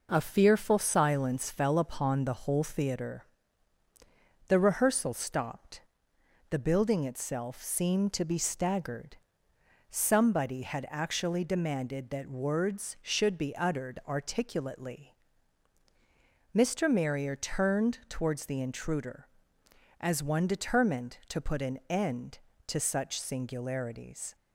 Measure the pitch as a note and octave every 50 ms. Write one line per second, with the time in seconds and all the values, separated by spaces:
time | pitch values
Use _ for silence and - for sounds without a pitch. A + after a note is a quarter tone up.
0 | _ - F3+ D#3 - - - G#3 G3 G3+ G#3+ G#3 - - G#3+ G#3 - - - F#3
1 | D3+ D3 D3 C#3 C3+ C3 B2+ C3+ - - - - C#3+ C#3 D3+ E3+ E3 - - -
2 | D3 C3+ C3+ C#3 C3+ C3 B2 - - - C#3+ C#3+ D#3 - - - D3 C3+ B2+ B2
3 | A#2+ A#2+ A#2+ B2 - _ _ _ _ _ _ _ _ _ _ _ _ _ _ _
4 | - _ _ _ _ _ _ _ - - F#3+ F#3 F#3 G#3 F#3 - B3+ C4 B3+ -
5 | - C#3 A#2 - - - - D3+ A#2+ A#2 - - _ - - - _ _ _ _
6 | _ _ _ _ _ _ _ _ _ _ E3 C#3+ A#2 D3+ E3 G3 G#3+ G#3 A3 F3
7 | C#3+ C3 A#2+ - - - C#3 B2 A#2+ B2 C3 - - - - - F3 F3+ F#3 F#3+
8 | G3+ G3+ - - F3 D#3+ F3 E3 - - - - F3+ F3+ G3 G3 D#3 - A#2+ A2+
9 | - D3+ - - _ _ _ _ _ _ _ _ _ _ _ _ _ _ - -
10 | - - A3 G#3+ A#3 A#3 G3 D#3+ C3+ B2+ C3 C3 B2 - - C#3+ B2+ - D3+ D3+
11 | D#3+ - - - - F3 E3+ F3+ F3+ D#3+ F#3+ F3+ E3+ D#3 C#3+ C3+ B2+ A#2+ C3+ C3+
12 | B2+ A#2 C#3 C#3 C#3 - C3+ B2+ C3 C#3+ D3+ D#3+ F3+ G3+ G3 G3+ - - - -
13 | - - - - A3 G#3+ F#3 D#3+ D3+ C#3+ C#3+ - E3+ F3+ E3 C3+ C3+ B2+ B2 -
14 | - - C#3+ C#3+ - - - - A#3+ - - F3 C3+ C3 - - B2+ B2+ B2 -
15 | C#3+ - _ _ _ _ _ _ _ _ _ _ _ _ _ _ _ _ _ _
16 | _ _ _ _ _ _ _ _ _ _ - G3 B3+ - - - E4 D#4 B3+ F#3+
17 | D#3+ D3+ D3 C#3 C#3+ C#3 C#3 - - - - - F#3+ G3 G3 G#3 A3 A#3+ A#3+ -
18 | - _ - - E3 D#3 D#3 C#3+ - - C#3+ C3+ C3 B2+ B2 - - - D#3+ D3
19 | B2+ B2+ - - - _ _ _ _ _ _ _ _ _ _ _ _ _ _ _
20 | - F3 E3+ C#3+ D3+ C#3 D3+ D#3+ F3+ F3+ G3 - - - - B3 B3+ G#3 D3 B2
21 | B2 A#2+ - - - _ - D#3 - - D#3 C#3+ C#3 C3 C3 - _ _ E3+ G3
22 | G#3 D#3+ B2 B2 B2+ C3+ - - - _ _ _ _ - - D#3 - - - C#3
23 | C3+ - - - - - C3+ B2+ B2+ A#2+ C3 B2 B2 B2+ C3 C3 B2 A#2 A#2 B2
24 | B2 B2 B2 - - - - _ _ _